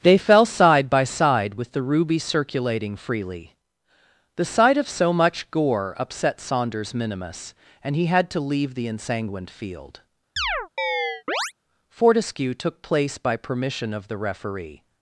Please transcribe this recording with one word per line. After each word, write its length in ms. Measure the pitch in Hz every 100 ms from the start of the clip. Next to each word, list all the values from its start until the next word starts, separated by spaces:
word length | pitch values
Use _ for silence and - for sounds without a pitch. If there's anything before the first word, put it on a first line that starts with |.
They 140 | 175 185
fell 280 | - 214 233
side 420 | - 175 147 135
by 140 | 135
side 500 | 131 - 156 123 104
with 200 | 104 120
the 100 | 143
ruby 340 | 127 151 165 165
circulating 800 | - 160 139 135 123 113 104
freely. 600 | 101 - 113 92 90 82 _ _ _ _ _ _ _ _
The 100 | -
sight 320 | 175 - 233 277
of 120 | 269
so 240 | - 175
much 380 | 175 170 - -
gore 440 | 160 147 110 98 -
upset 420 | 127 - 156 -
Saunders 540 | - 127 120 107 104
minimus, 580 | 120 113 95 90 - - _ _ _
and 120 | 139
he 120 | 143 175
had 240 | 180 180
to 80 | 160
leave 340 | 143 143 143
the 140 | 127 117
ensanguined 640 | 110 - 113 110 95 92
field. 500 | - 101 85 69 - _ _ _ - 1077 640 392 - 415 403 381 381 - 370 - _ _ _ _
Fortescue 680 | - 233 226 - - 131
took 260 | 127 170 -
place 360 | - 156 143 -
by 180 | 127
permission 580 | 117 - 123 131 - 113
of 140 | 107 98
the 100 | 104
referee. 680 | 104 95 104 98 80 73 _ _